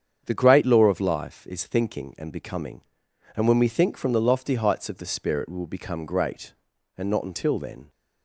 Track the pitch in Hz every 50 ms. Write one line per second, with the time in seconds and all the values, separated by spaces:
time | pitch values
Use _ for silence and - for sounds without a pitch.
0 | _ _ _ _ _ - 113 - 127 127 131 147 - 127 120 113 110 104 92 -
1 | 98 87 82 76 76 71 - - - - 92 87 - - - 117 117 104 - -
2 | 67 69 - - 80 80 67 85 - - 95 87 78 64 55 57 _ _ _ _
3 | _ _ _ _ _ _ _ - 110 117 120 120 120 117 - - 175 - - -
4 | - 131 120 113 113 120 127 131 - - 135 117 110 104 95 - - - 95 -
5 | 87 - - - - 85 76 73 62 - 87 90 87 80 98 92 - - 87 82
6 | 80 76 90 92 82 65 - - - - _ _ _ _ _ _ _ _ _ -
7 | 92 101 104 101 - 92 90 - - 156 131 90 71 60 53 58 69 76 _ _
8 | _ _ _ _